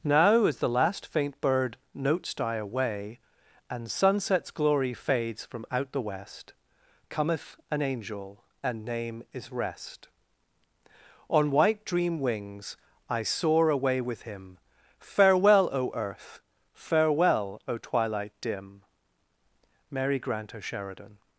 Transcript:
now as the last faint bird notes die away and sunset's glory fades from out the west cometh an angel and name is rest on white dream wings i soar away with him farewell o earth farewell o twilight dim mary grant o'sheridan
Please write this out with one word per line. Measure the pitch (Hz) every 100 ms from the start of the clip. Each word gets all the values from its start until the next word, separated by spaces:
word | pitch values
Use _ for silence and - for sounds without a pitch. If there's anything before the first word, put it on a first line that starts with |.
now | 151 147 180 233
as | 202 139
the | 135
last | 120 156 196
faint | - 160 143 -
bird | 139 131 127 107 _
notes | 151 135 180 -
die | - 117
away | 113 104 123 127 104 104 117 _ _ _ _ _
and | 123 117
sunset's | - 190 202 - 185 -
glory | - 151 143 131
fades | 120 - 127 117 107
from | - 117 -
out | 127 135
the | 139
west | 107 95 98 - - _ _ _ _ _ _
cometh | - 151 160 - - _
an | 147
angel | 139 127 101 101 98 101 _ _
and | 131 113
name | 110 117 117 113 -
is | 127 -
rest | 123 101 - - - - _ _ _ _ _ _ _ _ - - - _
on | 156 151
white | 139 185 214
dream | - 175 175 165
wings | 131 110 101 101 - - _ _ _
i | 120
soar | 113 - 160 160 160
away | 143 131 131
with | 123 113
him | 113 101 95 92 _ _ _ _
farewell | - - 196 185 196 202 185
o | 135 127
earth | 117 101 95 - - _ _ _
farewell | _ - 160 156 151 180 123 98 104 -
o | 117
twilight | - 120 113 107 104 _
dim | 117 98 98 101 _ _ _ _ _ _ _ _ _ _ _
mary | 135 135 139
grant | 127 110 110
o'sheridan | 113 - 110 98 95 101 104 _